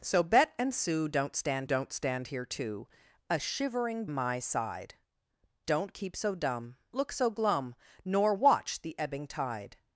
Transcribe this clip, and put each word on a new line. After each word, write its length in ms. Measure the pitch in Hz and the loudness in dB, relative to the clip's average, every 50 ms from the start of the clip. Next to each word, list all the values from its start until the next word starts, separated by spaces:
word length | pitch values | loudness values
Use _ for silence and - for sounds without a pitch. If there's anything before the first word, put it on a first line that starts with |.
So 220 | - - - 180 170 | -2 2 2 2 4
Bet 300 | 170 214 247 311 - _ | 6 6 6 6 6 _
and 160 | - 247 269 247 | -2 -2 -2 -2
Sue 340 | - - 175 160 160 156 | -2 -2 0 0 0 0
Don't 280 | 156 147 143 139 143 - | 2 2 0 0 0 -4
stand 340 | - - 147 135 135 | -4 -2 -2 -2 -2
Don't 300 | 135 123 139 131 135 - | 0 0 0 0 0 -2
stand 360 | - - - 135 127 127 127 | -6 -2 -2 -2 -2 -2 -4
here 180 | - 143 127 123 | -4 -6 -6 -6
too, 440 | _ - - 131 110 104 101 117 _ _ _ _ _ _ _ _ _ | _ -4 -4 -2 -2 -4 -6 -8 _ _ _ _ _ _ _ _ _
A 80 | 170 147 | -2 -2
shivering 680 | - - - - 277 277 226 247 240 233 226 226 220 175 | -2 -4 -4 -2 -2 -2 0 -2 -2 -2 -2 -4 -4 -4
my 320 | 147 135 123 123 123 123 | -2 -2 0 0 0 -2
side, 540 | - - - 127 113 107 90 92 - - - _ _ _ _ _ _ _ _ _ _ _ _ _ _ | -4 -2 -2 -2 -2 -2 -6 -8 -10 -12 -16 _ _ _ _ _ _ _ _ _ _ _ _ _ _
Don't 260 | - 151 156 196 185 | 0 0 0 0 -4
keep 240 | _ - 202 185 - | _ -6 -8 -6 -6
so 180 | - - 208 196 | -2 -2 -2 -2
dumb, 440 | 175 170 135 123 120 117 120 127 _ _ _ - | 0 0 0 0 -2 -6 -10 -14 _ _ _ -4
Look 160 | 254 277 - | -4 -4 -4
so 180 | - - 254 233 | 0 0 0 0
glum, 460 | 208 233 220 214 180 143 131 123 120 _ _ - - - _ | 2 2 2 2 2 2 0 -4 -10 _ _ -20 -20 -12 _
Nor 300 | 185 190 196 202 214 208 | 0 2 4 4 4 4
watch 480 | 190 233 285 220 110 - - - - | 6 6 6 6 6 2 -6 -10 -6
the 160 | - 165 - - | -8 -8 -4 -4
ebbing 300 | 156 139 143 139 147 - | -4 -4 -4 -6 -6 -6
tide. 500 | - 160 139 127 117 107 101 131 - _ _ _ _ | -4 -2 -2 -2 -2 -6 -8 -12 -16 _ _ _ _